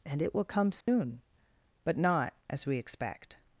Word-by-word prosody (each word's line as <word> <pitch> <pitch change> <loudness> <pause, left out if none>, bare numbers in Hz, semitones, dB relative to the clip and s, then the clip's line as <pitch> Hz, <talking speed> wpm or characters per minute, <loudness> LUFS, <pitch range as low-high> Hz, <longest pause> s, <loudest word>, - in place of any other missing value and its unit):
And 145 -1 -4
it 165 - 0
will 205 - +2
come 200 +1 +2
soon, 180 - +2 0.6
but - - 0
not 170 -1 +3 0.2
as 140 0 0
we 140 -1 0
expect." 120 - -5
160 Hz, 165 wpm, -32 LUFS, 140-200 Hz, 0.6 s, not